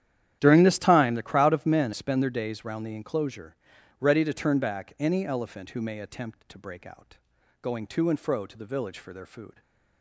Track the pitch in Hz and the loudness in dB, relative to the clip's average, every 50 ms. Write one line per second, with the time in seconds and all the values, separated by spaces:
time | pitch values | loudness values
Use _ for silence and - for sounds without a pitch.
0 | _ _ _ _ _ _ _ _ - 143 151 165 180 190 - - - - 175 160 | _ _ _ _ _ _ _ _ 6 8 8 10 8 6 4 4 4 6 6 6
1 | 135 120 117 117 110 - - 143 139 156 156 143 - 160 156 160 143 113 104 - | 6 2 0 -4 -6 -2 2 2 4 4 2 2 0 0 2 2 0 -2 -4 -6
2 | - - 135 131 135 131 123 120 110 107 110 - - 113 110 110 110 113 110 110 | -6 -4 -2 -2 -2 -2 -2 -4 -6 -6 -8 -10 -10 -10 -10 -8 -10 -10 -10 -12
3 | 104 - - 156 151 139 - 104 80 80 _ _ _ _ _ - _ _ _ _ | -10 -6 -4 -4 -4 -4 -6 -12 -18 -20 _ _ _ _ _ -20 _ _ _ _
4 | 139 143 147 156 160 151 139 - - 156 143 139 131 110 101 98 92 - - - | 2 2 4 4 2 0 -4 -2 0 0 0 2 0 -2 -6 -8 -12 -14 -10 -4
5 | 143 156 180 190 196 170 135 123 117 104 - 101 92 - - 127 113 113 107 107 | -2 -2 -2 -2 -4 -4 -6 -6 -6 -8 -12 -16 -16 -10 -8 -8 -6 -6 -8 -10
6 | 101 - - - 123 113 - _ _ _ - 98 101 101 90 90 - 92 87 - | -14 -14 -12 -12 -12 -12 -12 _ _ _ -20 -18 -16 -16 -16 -14 -16 -20 -20 -20
7 | _ _ - _ _ _ _ _ _ _ _ _ - 127 120 113 107 - - - | _ _ -20 _ _ _ _ _ _ _ _ _ -8 -6 -6 -6 -8 -6 -2 -2
8 | 165 170 156 - - - 139 110 98 98 - 110 110 98 131 139 120 98 90 - | 0 0 0 -2 -2 -4 -4 -4 -6 -12 -14 -18 -12 -8 -6 -6 -6 -8 -10 -14
9 | - 92 90 95 92 - - 123 107 - _ _ _ _ _ _ _ _ _ _ | -18 -18 -18 -18 -18 -18 -18 -18 -20 -20 _ _ _ _ _ _ _ _ _ _